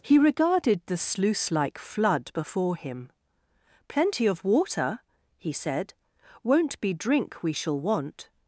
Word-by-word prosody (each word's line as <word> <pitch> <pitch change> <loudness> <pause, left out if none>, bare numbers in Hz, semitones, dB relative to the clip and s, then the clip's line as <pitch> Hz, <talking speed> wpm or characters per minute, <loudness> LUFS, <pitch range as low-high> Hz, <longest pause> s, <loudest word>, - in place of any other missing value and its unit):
He 290 - +6
regarded 305 - +4
the 180 - -3
sluice 200 +4 0
like 150 -4 0
flood 205 - 0
before 180 +3 -2
him. 125 -6 -11 0.8
"Plenty 305 - +1
of 195 -5 +1
water," 260 - +1 0.4
he - - -5
said. - - -4 0.5
"Won't 285 +5 +2
be 195 -3 -1
drink 235 - -1
we 160 -2 0
shall 150 -1 -2
want." 155 -4 -3
200 Hz, 135 wpm, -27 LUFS, -, 0.8 s, He